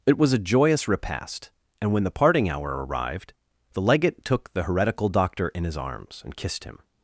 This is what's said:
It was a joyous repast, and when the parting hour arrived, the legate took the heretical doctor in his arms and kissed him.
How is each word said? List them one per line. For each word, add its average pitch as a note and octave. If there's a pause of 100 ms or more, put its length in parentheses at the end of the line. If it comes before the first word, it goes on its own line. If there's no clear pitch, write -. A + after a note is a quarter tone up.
It C#3
was D3
a B2+
joyous C3
repast, - (320)
and G#2
when G#2+
the F#2
parting C#3+
hour D2
arrived, - (420)
the G2
legate D3+
took -
the F2+
heretical F#2+
doctor F#2
in F2
his D#2+
arms B1+
and -
kissed -
him. - (220)